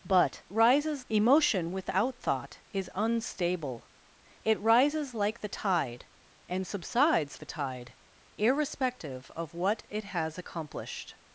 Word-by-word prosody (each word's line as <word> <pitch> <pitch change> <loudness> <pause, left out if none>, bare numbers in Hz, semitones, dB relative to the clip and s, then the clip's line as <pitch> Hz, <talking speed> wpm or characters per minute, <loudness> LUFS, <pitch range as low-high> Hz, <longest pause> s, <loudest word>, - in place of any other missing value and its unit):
But, 185 -2 +3
rises, 260 +6 +4
emotion 215 - +4
without 195 +6 -1
thought - - -3
is 195 -3 -3
unstable. 180 - -1 0.6
It 220 -1 +3
rises 260 +5 +4
like 215 +1 -1
the 210 - -4
tide 165 - -1 0.4
and 185 +1 -2
subsides 200 - +1
the - - -9
tide 130 -5 -5 0.4
irrespective 245 - 0
of 165 0 -6
what 195 +6 0
it 215 +1 -4
has 165 -4 -3
accomplished. 165 -4 -7
200 Hz, 115 wpm, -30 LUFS, 170-235 Hz, 0.6 s, rises